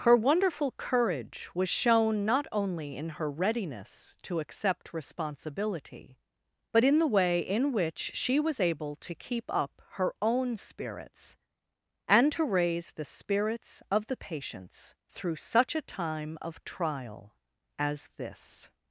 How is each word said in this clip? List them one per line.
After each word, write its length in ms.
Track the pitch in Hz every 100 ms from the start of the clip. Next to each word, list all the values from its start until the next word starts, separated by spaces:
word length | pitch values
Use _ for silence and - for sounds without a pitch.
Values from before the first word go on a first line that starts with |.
Her 140 | 233
wonderful 560 | 240 233 339 370 - 277 -
courage 720 | - 247 226 147 - - -
was 160 | 175 185
shown 560 | - 240 226 220 214
not 220 | 202 254 285
only 460 | 214 196 170 147 127
in 240 | 160 151
her 80 | 151
readiness 880 | 143 185 233 180 110 95 - - -
to 160 | - 175
accept 560 | 151 - 202 - -
responsibility, 1200 | 165 - - 156 143 156 143 214 175 - 107 - - _ _ _ _ _
but 120 | 226
in 140 | 254 302
the 160 | 320
way 260 | 208 180 175
in 300 | - 208 285
which 280 | 240 165 - -
she 240 | - - 269
was 200 | 302 285
able 360 | 175 156 147
to 180 | 147 -
keep 320 | 175 - 240 -
up 360 | 170 143 _ - -
her 180 | 185 -
own 380 | 220 247 254 226
spirits, 800 | - - 120 90 76 - - - _ _ _ _ _ _ -
and 240 | 214 285
to 120 | 311
raise 500 | 294 185 175 170 -
the 120 | -
spirits 760 | 151 - - 202 214 226 - - -
of 160 | 214 220
the 100 | 254
patients 760 | - 151 - 98 92 - - _ _
through 280 | - 180
such 400 | 160 - 226 254
a 80 | 320
time 520 | - - 165 156 151 160
of 220 | 165 -
trial 720 | - - 165 139 123 107 104 _ _ _ _ -
as 320 | 147 147 -
this. 560 | - 113 - - - - _ _